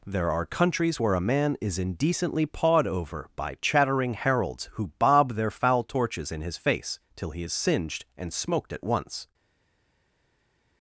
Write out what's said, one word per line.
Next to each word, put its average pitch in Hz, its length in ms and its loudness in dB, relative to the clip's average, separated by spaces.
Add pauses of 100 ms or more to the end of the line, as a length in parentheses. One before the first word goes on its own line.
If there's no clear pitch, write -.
There 92 260 0
are 82 140 0
countries 170 540 0
where 107 160 2
a 87 80 2
man 143 400 0
is 95 160 -2
indecently 151 680 0
pawed 160 420 2
over 82 480 -4
by 71 260 -6
chattering 135 520 2
heralds 101 600 -2
who 95 260 -4
bob 135 340 6
their 107 160 0
foul 127 340 2
torches 113 480 -2
in 78 100 -6
his 82 160 -6
face - 420 -2 (160)
till 82 160 -6
he 85 120 -6
is 82 100 -6
singed 98 540 -2 (100)
and - 160 -8
smoked - 400 -4
at - 120 -10
once. - 440 -4 (1600)